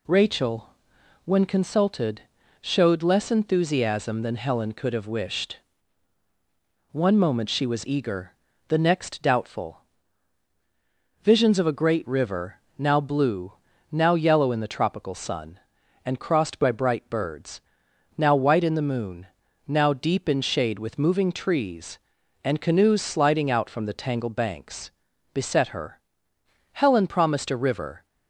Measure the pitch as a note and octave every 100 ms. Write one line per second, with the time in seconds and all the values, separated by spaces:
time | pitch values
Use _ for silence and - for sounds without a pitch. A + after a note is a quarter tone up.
0 | - F#3 G#3+ - B2 A2+ - _ _ _
1 | _ _ - G3 F#3+ F#3+ F3+ G#3+ G3+ -
2 | A2+ A2 _ _ _ _ - - E3+ E3
3 | E3+ G3 - A3+ G#3 F#3 E3 C#3+ A2+ G#2+
4 | - A2 A#2 A#2 C3 B2 A2 A2 B2+ A2+
5 | G#2 A2+ F#2 - - - _ _ _ _
6 | _ _ _ _ _ _ _ _ _ C#3+
7 | F3+ G#3+ F3 A#2+ A2 - B2+ A#2 A#2 C#3+
8 | A#2+ F#2+ F#2 _ _ _ _ D#3+ E3 F#3
9 | - - C#3+ B2 - - E2 - _ _
10 | _ _ _ _ _ _ _ _ _ _
11 | _ _ G3+ A3 A3+ F#3+ E3 C#3+ D#3+ E3
12 | - C3+ A#2 F#2 F2+ - _ - C#3+ D3
13 | C#3 D3 C3+ G2 F2+ _ _ _ _ D#3
14 | E3 F3 D#3+ D#3 C3 A#2 G#2+ - A2+ G#2
15 | - F#2 - F2 D#2 F2+ _ _ _ _
16 | - C3 - D#3 D#3 - C3+ A2+ C3 A#2
17 | _ A2+ F2+ D2+ - - _ _ _ _
18 | _ - D3+ C#3+ C3 E3+ E3 D#3 D3 B2+
19 | G2+ F2 F#2 _ _ _ - D3 D3 C3+
20 | D#3+ F#3 - C#3 B2+ - A#2+ G#2 A2 -
21 | D3+ F#3 F#3 - - D#3+ G2+ E2 - -
22 | _ _ _ _ C3+ D3+ - E3+ G#3+ G#3+
23 | - F3 D3 D#3 C#3+ A#2+ - A#2+ G#2+ -
24 | B2+ A#2+ A#2 A2 A2+ D#2 - - - _
25 | _ _ _ - - D#3+ B2 F#2 D#2 -
26 | _ _ _ _ _ _ _ - C#4 B3
27 | F#3+ - D#3+ D3 - B2+ C3+ A2+ D2 D2+
28 | _ _